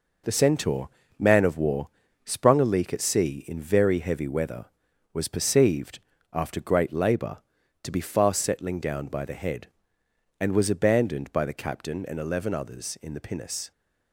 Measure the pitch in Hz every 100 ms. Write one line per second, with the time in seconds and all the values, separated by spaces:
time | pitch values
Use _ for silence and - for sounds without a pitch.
0 | _ _ - - 139 151 87 67 69 _
1 | _ _ 104 107 92 78 78 71 73 _
2 | _ _ - - 120 143 123 95 87 -
3 | - 107 80 69 - 82 76 101 101 90
4 | 85 76 71 73 80 60 - _ _ _
5 | _ 82 80 87 - 135 123 73 - -
6 | _ _ _ 82 78 - - 90 85 78
7 | 95 117 57 - _ _ _ _ - 92
8 | - 107 101 95 - - 90 90 80 71
9 | 71 71 69 71 92 65 - _ _ _
10 | _ _ _ _ 98 98 101 90 107 117
11 | 113 71 71 78 71 - - 67 78 85
12 | 95 78 78 90 104 85 67 62 - -
13 | 80 73 - 85 57 - - _ _ _
14 | _